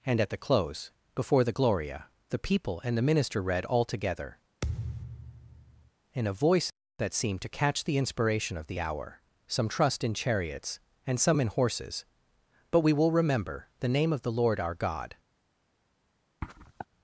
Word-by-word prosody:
And 125 -4 +2
at 110 - +2
the - - -5
close, - - 0 0.2
before 135 -3 +4
the 120 - 0
Gloria, 95 - 0 0.2
the - - -1
people 195 0 -1
and 120 -1 -1
the 120 +5 +2
minister 140 -9 +2
read 90 0 -1
all 120 -1 +3
together, 115 - -5 1.8
in 115 -5 -1
a 100 - -1
voice 165 - +4 0.3
that - - -2
seemed 95 -2 0
to - - -7
catch 145 -1 +1
the 160 -6 0
inspiration 110 -7 0
of 80 - -10
the 90 -3 -6
hour: 80 -3 -6 0.3
Some 110 - 0
trust 140 0 +2
in 120 - +1
chariots 105 - -2 0.3
and 130 -1 0
some 155 +3 +5
in 125 - +2
horses: 115 +2 -1 0.7
but 170 - +6
we 155 -2 +6
will 155 +2 +4
remember 145 - +1
the 125 - -2
name 150 +6 +3
of 140 -6 -1
the 120 - -2
Lord 115 -2 +2
our 85 0 -2
God. - - -4
120 Hz, 160 wpm, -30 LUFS, 105-145 Hz, 1.8 s, but